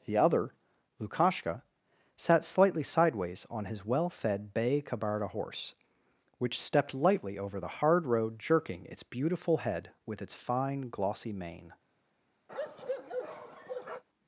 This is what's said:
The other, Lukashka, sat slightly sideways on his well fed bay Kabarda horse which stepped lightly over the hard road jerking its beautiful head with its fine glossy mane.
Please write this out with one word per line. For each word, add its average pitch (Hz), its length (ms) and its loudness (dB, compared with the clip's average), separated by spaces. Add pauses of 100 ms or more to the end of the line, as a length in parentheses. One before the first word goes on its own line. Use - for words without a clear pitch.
The 104 120 2
other, 123 360 4 (460)
Lukashka, 123 640 0 (560)
sat - 280 4
slightly 175 380 4
sideways 110 680 2
on 110 160 -4
his 95 200 -8
well 143 240 2
fed 104 440 -2
bay 123 280 2
Kabarda 107 480 -2
horse - 460 -6 (640)
which 123 220 -2
stepped - 320 2
lightly 135 460 0
over 98 220 -6
the 87 240 -4
hard 160 240 4
road 113 320 2
jerking 131 480 0
its - 180 -14
beautiful 160 540 0
head 87 340 -4 (140)
with 107 160 -8
its 95 120 -8
fine 135 540 -2
glossy 104 460 -2
mane. 87 400 -10 (2500)